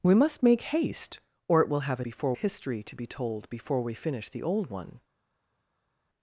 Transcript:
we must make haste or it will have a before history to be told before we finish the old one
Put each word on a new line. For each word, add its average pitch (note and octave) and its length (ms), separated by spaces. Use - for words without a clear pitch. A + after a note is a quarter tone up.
we F3+ 120
must C#4 260
make A#3+ 200
haste - 580
or D#3+ 140
it - 80
will C#3+ 120
have C3+ 180
a B2 60
before B2 300
history B2 520
to - 140
be A#2+ 100
told A2+ 420
before B2+ 300
we A#2 140
finish B2 360
the A#2+ 140
old F3+ 260
one F#2+ 300